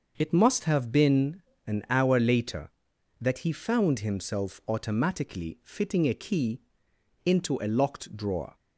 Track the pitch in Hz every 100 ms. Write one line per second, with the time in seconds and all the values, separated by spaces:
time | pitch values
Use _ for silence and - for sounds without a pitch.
0 | _ _ 156 165 233 - - 147 120 139
1 | 147 139 139 175 _ _ - 107 - 131
2 | 131 127 117 123 117 82 71 _ _ _
3 | _ _ 123 127 170 151 - 240 196 123
4 | 104 98 - 104 98 - - 110 - 107
5 | 160 185 143 92 82 - - - 208 185
6 | 151 110 - 185 117 120 _ _ _ _
7 | _ _ 175 185 - 135 107 113 139 -
8 | - 104 104 90 69 _ _